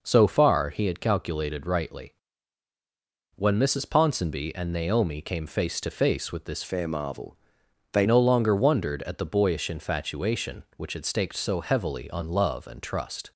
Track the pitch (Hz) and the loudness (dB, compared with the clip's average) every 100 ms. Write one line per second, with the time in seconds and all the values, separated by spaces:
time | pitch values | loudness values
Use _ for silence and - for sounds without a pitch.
0 | - 120 104 - 147 78 73 - 101 87 | 6 6 6 6 6 6 0 -2 -2 0
1 | 120 98 - 78 76 73 71 90 80 69 | 0 0 0 -2 -2 -4 -2 -2 -2 -10
2 | 57 _ _ _ _ _ _ _ _ _ | -14 _ _ _ _ _ _ _ _ _
3 | _ _ _ - 101 101 135 139 - 151 | _ _ _ -2 0 2 2 0 0 2
4 | 160 - 85 71 76 87 87 85 82 113 | 2 0 -2 -2 -6 -6 -4 -2 0 0
5 | 92 76 - 90 80 - 87 - - - | 0 -4 -6 -6 -4 -2 -2 -4 -8 0
6 | 139 78 - 82 - 76 - 92 82 78 | 0 0 -4 -8 -8 -8 -4 -4 -2 -4
7 | 71 64 50 _ _ _ _ _ _ 101 | -4 -8 -12 _ _ _ _ _ _ 2
8 | 101 120 123 123 110 101 131 139 78 71 | 6 6 6 4 4 4 4 2 -2 -4
9 | - - 82 101 101 80 - 80 - 76 | -6 -6 -2 2 2 2 -4 -6 -4 -4
10 | - 73 98 117 - 67 - - 82 82 | -4 -4 -4 -2 -6 -10 -16 -12 -10 -8
11 | - - 92 - - 90 - 131 90 65 | -4 -2 -4 -4 -2 -2 0 -2 0 -6
12 | - 85 80 90 92 64 60 58 - 92 | -6 -6 -2 0 0 -2 -10 -14 -6 -6
13 | 64 - - | -6 -12 -14